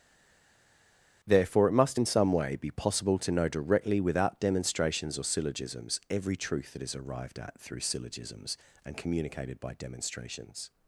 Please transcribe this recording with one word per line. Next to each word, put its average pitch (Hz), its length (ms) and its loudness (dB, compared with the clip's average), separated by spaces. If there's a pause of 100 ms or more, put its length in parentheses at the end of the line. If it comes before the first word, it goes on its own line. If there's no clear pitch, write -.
(1300)
Therefore 101 420 8
it 90 40 2
must 131 260 4
in 123 100 4
some 101 260 4
way 71 240 2
be 73 160 -6
possible 98 480 0
to - 120 -2
know 85 180 2
directly 95 500 2
without 90 400 2
demonstrations 80 800 0
or 67 60 -6
syllogisms 64 720 -4 (100)
every 95 280 -2
truth - 360 -6
that 65 100 -8
is 65 120 -8
arrived 65 440 -8
at - 200 -14
through 62 220 -12
syllogisms 58 760 -8 (280)
and 76 120 -10
communicated 73 640 -4
by 60 140 -8
demonstrations. - 960 -12 (160)